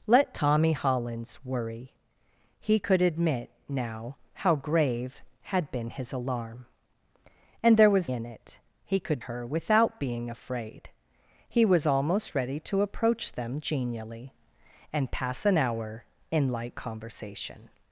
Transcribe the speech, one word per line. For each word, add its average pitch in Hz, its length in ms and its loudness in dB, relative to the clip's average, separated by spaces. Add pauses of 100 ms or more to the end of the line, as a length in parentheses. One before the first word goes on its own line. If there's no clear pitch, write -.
Let 247 260 4
Tommy 151 400 4
Hollins 120 720 -2
worry! 120 460 -6 (680)
He 214 200 2
could 185 240 2
admit, 160 480 0 (180)
now, 120 480 -4 (160)
how 175 220 2
grave 131 680 0 (220)
had 180 280 -2
been 117 200 -4
his 123 200 -8
alarm. 123 540 -6 (960)
And 226 160 6
there 214 120 10
was 196 220 2
in 120 160 -4
it. - 320 -16 (260)
He 190 160 0
could 135 240 -4
her 123 260 -8
without 214 540 2
being 120 280 -4
afraid. 117 600 -8 (600)
He 233 160 4
was 170 220 4
almost 147 480 0
ready 135 260 -2
to 196 200 -2
approach 226 520 -2
them 127 280 -4
genially 120 720 -4 (600)
and 139 200 0
pass 127 320 -4
an 190 120 4
hour 113 460 -2 (300)
in 143 180 2
light 120 240 -6
conversation. 110 960 -10 (220)